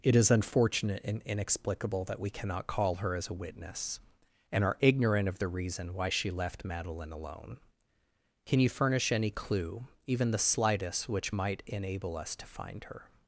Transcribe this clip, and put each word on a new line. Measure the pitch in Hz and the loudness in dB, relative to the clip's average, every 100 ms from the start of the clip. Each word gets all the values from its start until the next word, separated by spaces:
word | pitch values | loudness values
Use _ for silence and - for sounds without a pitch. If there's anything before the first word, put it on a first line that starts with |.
"It | 139 | 6
is | 120 110 | 6 8
unfortunate | 117 - 131 113 - 107 95 | 6 6 4 4 2 -2 -2
and | - 107 | -4 -6
inexplicable | - 104 101 - - 95 110 95 | -4 -4 -2 -2 -2 -2 -2 -2
that | 92 - | -4 -4
we | 101 | -4
cannot | - 101 92 - | -4 -4 -4 -2
call | - 101 | 0 0
her | 87 98 | 0 -2
as | 90 - | -2 -4
a | |
witness, | 87 85 - 82 - - - - _ _ _ _ | -8 -8 -10 -10 -8 -8 -10 -14 _ _ _ _
and | - | 2
are | 95 - | 2 6
ignorant | 135 135 117 104 98 | 4 6 4 4 2
of | 92 | 0
the | 95 | -2
reason | 90 90 87 87 | -2 -4 -4 -6
why | 92 92 | -2 -2
she | - 101 | 0 -2
left | 87 90 - | -2 -4 -4
Madeline | 95 85 87 82 80 | -6 -6 -6 -8 -8
alone. | 80 78 78 - 123 - _ _ _ _ _ _ _ | -8 -10 -10 -12 -14 -18 _ _ _ _ _ _ _
Can | - 135 | 2 4
you | 127 | 4
furnish | - 135 131 - | 4 2 2 2
any | 113 110 | 2 0
clue, | - - 101 82 101 127 _ - | -2 -2 0 0 -6 -12 _ -4
even | 127 120 | 0 2
the | 110 | 2
slightest, | - - 110 104 87 - - | 2 4 2 2 -2 -4 -2
which | 101 - | -2 -2
might | 101 98 98 - | -2 -2 -4 -6
enable | 104 95 95 95 | -6 -4 -4 -4
us | 82 82 - | -6 -8 -10
to | |
find | - - - 107 | -12 -12 -10 -10
her?" | - - - _ | -12 -14 -16 _